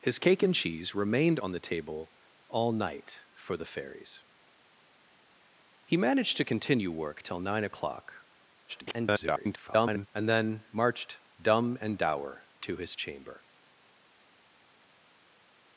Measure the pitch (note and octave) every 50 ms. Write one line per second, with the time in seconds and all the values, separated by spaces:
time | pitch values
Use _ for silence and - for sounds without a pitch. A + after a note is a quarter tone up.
0 | - C3 A#2+ - - F3+ F#3+ F#3 G#3 F#3 F3+ - - E2+ D#2+ D#2+ F2 F2+ - G2
1 | G2+ G#2 A2+ C3 D#3+ E3+ E3 C#3 G2+ F#2+ F2+ E2+ - - F2 E2 D2+ D#2+ D#2 D#2
2 | D#2+ - _ - - - - - - - - A2+ A#2 A#2 A2+ A2 G#2 E2+ D2 C#2
3 | - - - - - _ _ - - - F#2 D#2+ D#2+ - - - C#2 C2+ C2+ -
4 | - - - - - _ - _ - - _ _ _ _ _ _ _ _ _ _
5 | _ _ - - _ _ _ _ _ _ _ - _ _ _ _ _ - E3 E3+
6 | G#3+ B3 C#4 C4+ A3 - - - C#3+ - B2 A2 - - C#3+ A#2+ G2 F2+ E2 D#2+
7 | D#2 D2+ D2 - - - F2+ F2+ F2+ G2 G#2 G#2+ G#2 G2 - - - D2 B1+ -
8 | - - - - - _ _ _ _ _ _ _ _ - - - - - - A#2
9 | A#2 A2 G#2 G2+ - - D2+ - - G#2 F#2+ - - - - A2 A2+ G#2+ G#2+ G2+
10 | G2+ - - G#2+ G#2+ A2 A2+ A2+ A2 A2 A2 A2 - - - G#2+ A#2 A#2+ A#2 -
11 | - - - - - - _ - E2 A2 A2 A2+ A#2+ A#2+ B2 B2+ G#2+ G#2+ G#2 F#2+
12 | F2+ D#2+ D2+ C#2+ C#2+ C#2 C#2 - - - - - - - F2+ D#2 F2 D#2+ - -
13 | - F2 C#2+ C#2 C2 - - - - _ _ _ _ _ _ _ _ - _ _
14 | _ _ _ _ _ _ _ _ _ _ _ _ _ _ _ _ - _ _ _
15 | _ _ _ _ _ _ _ _ _ _ _ _ _ - -